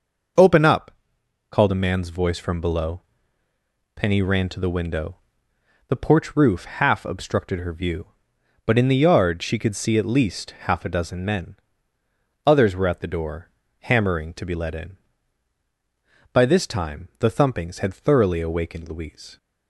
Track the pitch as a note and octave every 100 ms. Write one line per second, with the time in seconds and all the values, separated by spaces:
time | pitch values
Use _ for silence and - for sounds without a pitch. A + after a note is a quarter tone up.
0 | _ _ _ - F#3 E3 D3+ G#2 - _
1 | _ _ _ _ _ - G#2 F#2+ F#2 F#2
2 | F2 E2+ F2+ F2 - F2 E2+ E2 D#2+ F2
3 | _ _ _ _ _ _ _ _ _ -
4 | G#2 G2+ F#2+ F#2+ F#2 - F2+ F2+ E2+ D#2+
5 | E2 - _ _ _ _ _ _ _ C3+
6 | - D#3 - - C#3 F2 - - C#3+ A2
7 | - G2+ - G#2 - F#2 F2 E2 F2+ D#2+
8 | - _ _ _ _ _ - A2+ C3 C3
9 | D#3+ D#3 F2+ E2+ - A2 A#2+ G2+ - A2
10 | G2+ B2+ A2 - - - - F2+ F#2+ F2
11 | F2 F2+ F#2 G#2 E2+ - _ _ _ _
12 | _ _ _ _ D3 D3 A2 F#2 F#2 F2
13 | F2 E2 D#2 E2 - _ _ _ - A#2+
14 | G2 E2+ D#2+ - F2 E2+ E2+ D#2+ E2+ F#2+
15 | _ _ _ _ _ _ _ _ _ _
16 | _ _ _ B2+ B2+ F#3 - G2+ D#2 D2+
17 | F2 _ A2+ - C#3 A#2+ E2+ - G2 -
18 | - C#3 G2 E2+ E2 E2+ E2+ E2+ - D#2+
19 | D#2 _ - - _ _